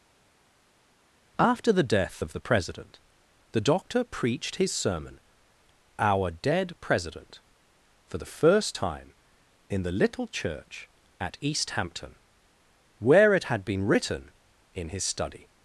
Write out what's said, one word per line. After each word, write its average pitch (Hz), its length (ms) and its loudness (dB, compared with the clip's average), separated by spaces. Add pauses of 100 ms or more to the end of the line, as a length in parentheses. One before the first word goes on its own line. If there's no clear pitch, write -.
(1400)
After 233 340 4
the 180 100 4
death 98 400 0
of 87 120 -6
the - 80 -8
President - 580 -2 (540)
the 113 80 2
Doctor 180 420 2
preached - 540 -4
his 190 140 0
sermon 82 480 -4 (800)
"Our 98 320 2
Dead 160 500 -2
President" - 600 -4 (680)
for - 120 -8
the - 160 -12
first 196 420 4
time 73 380 -6 (560)
in 95 140 -2
the 87 100 -2
little 226 340 0
church - 600 -8 (320)
at 90 180 -6
East 147 320 -4
Hampton, 85 460 -6 (840)
where 185 340 6
it 175 120 2
had 110 180 -2
been 98 240 -2
written 104 440 0 (440)
in 85 140 -8
his 90 160 -6
study. - 420 -6 (180)